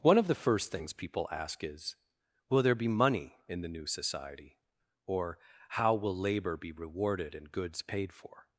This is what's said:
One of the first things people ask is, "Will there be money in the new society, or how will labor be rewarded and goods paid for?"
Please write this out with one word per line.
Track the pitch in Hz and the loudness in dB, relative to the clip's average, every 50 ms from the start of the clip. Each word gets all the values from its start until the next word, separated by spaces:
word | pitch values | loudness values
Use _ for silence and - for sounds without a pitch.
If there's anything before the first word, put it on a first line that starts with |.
One | - 151 190 | 10 10 8
of | 226 214 | 8 6
the | 175 143 | 4 0
first | - - 127 113 98 - - | 2 4 2 4 4 2 -2
things | - - 78 78 - | -4 -8 -8 -8 -8
people | - 98 82 - 95 82 - | -10 -10 -6 -4 -6 -4 -4
ask | 82 78 80 78 - _ - | -4 -6 -6 -6 -8 _ -8
is, | 76 76 78 - - - _ _ _ _ _ _ _ _ _ _ _ | -8 -8 -8 -10 -12 -12 _ _ _ _ _ _ _ _ _ _ _
"Will | 131 135 123 | 2 4 6
there | 131 123 | 4 4
be | 113 117 | 4 2
money | 113 110 107 127 139 131 92 71 - - _ _ | 0 4 4 4 4 4 0 -4 -8 -16 _ _
in | - 92 90 | -8 -6 -6
the | 87 | -6
new | 82 82 82 76 | -6 -8 -8 -6
society, | 76 - - - - - 76 69 71 71 71 73 67 _ _ _ _ _ _ _ _ _ _ _ | -6 -6 -4 -4 -4 -4 -6 -8 -10 -12 -14 -16 -20 _ _ _ _ _ _ _ _ _ _ _
or | - 95 92 87 85 82 _ - - - - - _ | -4 -2 -2 -2 -4 -8 _ -18 -20 -20 -20 -16 _
how | - - 117 113 113 | -2 2 4 4 4
will | 104 101 101 92 | 4 2 -2 -2
labor | 92 95 101 104 104 90 90 82 | 0 0 0 0 0 0 -2 -4
be | 78 - 82 | -4 -8 -12
rewarded | 78 80 82 80 78 90 104 104 101 90 82 73 73 | -10 -10 -12 -10 -4 -2 0 0 0 -2 -4 -6 -8
and | 78 76 - | -14 -14 -8
goods | - 98 92 85 80 - | -6 -6 -6 -4 -6 -10
paid | - - - 101 98 95 - | -8 -6 -4 -4 -4 -6 -8
for?" | - - - - - - _ _ | -18 -18 -18 -18 -20 -20 _ _